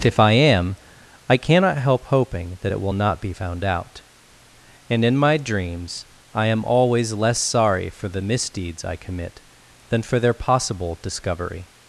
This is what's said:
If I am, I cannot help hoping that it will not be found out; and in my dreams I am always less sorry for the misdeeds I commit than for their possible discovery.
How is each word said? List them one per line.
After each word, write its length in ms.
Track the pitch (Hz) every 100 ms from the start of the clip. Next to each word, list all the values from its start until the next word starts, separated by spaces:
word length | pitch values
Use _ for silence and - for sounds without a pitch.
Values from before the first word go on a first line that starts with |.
If 160 | 120 -
I 120 | 107
am, 460 | 113 151 98 90 95 - - - - -
I 80 | 131
cannot 400 | - 170 190 147
help 280 | 131 127
hoping 520 | - 139 123 87 87 92
that 120 | 101
it 80 | 101
will 140 | 98
not 300 | 98 104 90
be 120 | 98
found 320 | 87 92 87
out; 380 | 98 87 - - _ _ _ - _ - - - -
and 160 | 117
in 120 | 117 135
my 200 | 147 156
dreams 680 | 127 104 90 85 87 - - - _
I 140 | 110 110
am 180 | 110
always 480 | 110 123 127 120 113
less 260 | 104 113 117
sorry 500 | - 120 110 92 90
for 200 | - 101
the 120 | 95
misdeeds 640 | 98 127 - - 87 80
I 140 | 87 85
commit 440 | - 90 87 - - - - - -
than 120 | 117
for 160 | 110 123
their 140 | 120
possible 680 | 117 - 127 - 95 87 80
discovery. 680 | 98 - 101 85 87 85 87 _